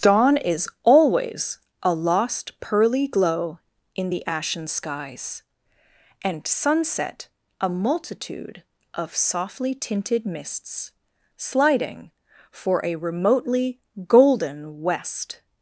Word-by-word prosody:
Dawn 225 +7 +7
is 175 - -1
always 320 - +5 0.2
a 180 - +3
lost 170 +8 -1
pearly 230 +6 +2
glow 170 - 0 0.4
in 185 -1 -3
the 180 -1 -4
ashen 160 0 -3
skies, 145 -4 -6 0.8
and 175 -6 -3
sunset 315 +2 0 0.3
a 190 - +1
multitude 245 - -5 0.3
of - - -6
softly 205 +9 0
tinted 235 -1 -2
mists 170 -8 -7 0.4
sliding 275 0 +1 0.4
for 185 -2 -1
a 170 - -1
remotely 245 +10 0 0.3
golden 155 - +5
West. 175 0 -3
195 Hz, 95 wpm, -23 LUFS, 170-255 Hz, 0.8 s, Dawn